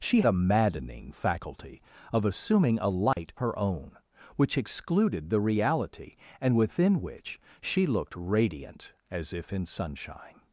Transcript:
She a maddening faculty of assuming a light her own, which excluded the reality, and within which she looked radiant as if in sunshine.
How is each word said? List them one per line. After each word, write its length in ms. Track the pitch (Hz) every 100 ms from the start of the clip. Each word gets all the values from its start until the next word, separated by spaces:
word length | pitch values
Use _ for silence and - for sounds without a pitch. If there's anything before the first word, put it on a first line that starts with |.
She 200 | - 240 127
a 60 |
maddening 800 | 92 90 104 110 76 60 58 65
faculty 680 | - - 85 - 73 - 165 _ - -
of 140 | 117 101
assuming 540 | - - 214 143 113
a 100 | 104
light 420 | 90 110 135 85
her 220 | - 120 -
own, 400 | 101 82 65 - _ _ - -
which 200 | 139 -
excluded 720 | 113 - - 175 214 95 78
the 120 | 107
reality, 760 | 107 107 110 156 98 - - _ - -
and 160 | 131 117
within 460 | 110 - 185 185
which 360 | 85 - - - _ -
she 260 | - 180 180
looked 280 | 104 76 90
radiant 760 | 87 107 113 73 67 - - _ _
as 240 | 90 78
if 180 | 87 -
in 140 | 98 87
sunshine. 760 | - 82 71 - - - - _